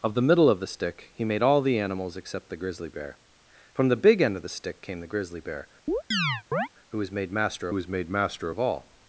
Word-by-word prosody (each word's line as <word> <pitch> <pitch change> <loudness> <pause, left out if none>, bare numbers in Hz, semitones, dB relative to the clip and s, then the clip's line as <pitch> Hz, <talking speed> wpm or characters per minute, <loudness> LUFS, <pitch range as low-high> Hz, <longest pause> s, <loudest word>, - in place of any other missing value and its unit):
Of 110 -1 -1
the 125 - +2
middle 165 +4 +8
of 100 - +3
the 95 - -6
stick, 85 - -7
he 115 - -5
made 110 0 0
all 140 +3 +7
the 135 -3 +2
animals 95 -3 -4
except - - -9
the - - -8
grizzly 85 -3 -7
bear. 75 -2 -11 0.6
From 130 -1 +3
the 125 - +4
big 215 -1 +7
end 110 -12 +3
of 90 - -9
the 90 - -9
stick - - -8
came 90 -3 -9
the 85 - -13
grizzly 90 -5 -5
bear, - - -9 1.2
who 110 - -6
was 100 -2 -4
made 100 -2 -5
master 110 -1 -1
was 90 -2 -3
made 90 -2 -4
master 100 -4 -1
of 80 - -7
all. - - -1
100 Hz, 230 wpm, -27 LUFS, 90-120 Hz, 1.2 s, middle